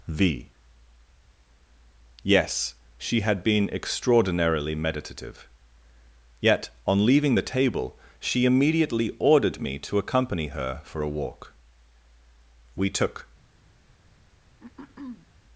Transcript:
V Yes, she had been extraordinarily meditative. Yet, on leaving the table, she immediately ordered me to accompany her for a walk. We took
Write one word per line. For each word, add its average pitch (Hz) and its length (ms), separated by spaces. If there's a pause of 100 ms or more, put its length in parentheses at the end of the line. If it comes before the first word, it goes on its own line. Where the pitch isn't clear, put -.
V 80 420 (1700)
Yes, - 520 (220)
she - 240
had 101 220
been 107 260
extraordinarily 87 1040
meditative. 78 720 (920)
Yet, 110 300 (180)
on 101 180
leaving 139 300
the 101 80
table, 92 560 (220)
she - 260
immediately 131 760
ordered 131 420
me 69 180
to - 180
accompany 101 500
her 69 360
for 76 200
a 76 80
walk. 73 460 (1200)
We 98 140
took - 400 (2250)